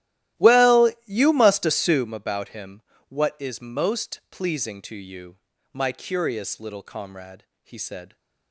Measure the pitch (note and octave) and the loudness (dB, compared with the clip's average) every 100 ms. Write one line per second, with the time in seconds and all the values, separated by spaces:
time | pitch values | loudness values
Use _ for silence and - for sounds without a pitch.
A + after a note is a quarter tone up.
0 | _ _ _ _ G3+ B3 B3 A#3+ A#3 - | _ _ _ _ 6 8 8 6 4 0
1 | - G3+ C#4+ D4+ G#3+ - E3 - - D3+ | -8 2 2 6 4 4 -2 -2 0 0
2 | A2+ A2 A2 G2+ G2 A2 G2 G2+ _ _ | 0 -6 -6 -6 -6 -12 -14 -16 _ _
3 | _ C3+ D3+ - C3+ A#2 A#2+ B2 F3+ A#3 | _ -4 -4 -2 -10 -10 -10 -4 -2 -4
4 | - - _ - F#3 D3+ A2+ G2+ - G#2+ | -8 -14 _ -8 -6 -4 -6 -10 -12 -14
5 | F#2+ F#2 F2+ F#2 _ _ _ C3+ C3+ B2+ | -12 -14 -14 _ _ _ _ -6 -6 -6
6 | - F3+ D#3+ A2+ G2+ - G#2+ G2+ - A2+ | -6 -4 -2 -4 -8 -10 -10 -10 -12 -12
7 | G2 F#2+ F#2 F#2+ _ _ _ A#2 - F#2+ | -12 -14 -16 -20 _ _ _ -16 -12 -12
8 | F2+ _ _ _ _ | -14 _ _ _ _